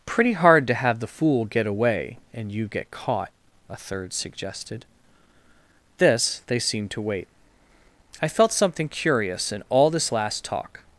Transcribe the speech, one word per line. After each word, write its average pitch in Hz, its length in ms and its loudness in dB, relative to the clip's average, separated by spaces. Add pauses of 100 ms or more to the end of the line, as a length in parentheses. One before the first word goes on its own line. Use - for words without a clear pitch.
"Pretty 233 280 2
hard 160 340 6
to 123 60 2
have 117 260 0
the 113 80 -6
fool 139 380 2
get 107 220 0
away 104 500 0 (160)
and 110 180 -8
you 107 160 -4
get - 240 -8
caught," 101 400 -4 (380)
a 98 60 -12
third 95 360 -10
suggested. - 760 -10 (1120)
This 135 500 2
they 123 120 -2
seemed 104 320 -4
to - 80 -8
wait. 104 280 -6 (920)
I 160 60 0
felt 220 240 4
something 170 360 0
curious 107 640 -2
in 104 180 -6
all 139 200 6
this 160 220 -2
last 107 320 -2
talk. - 360 -8 (200)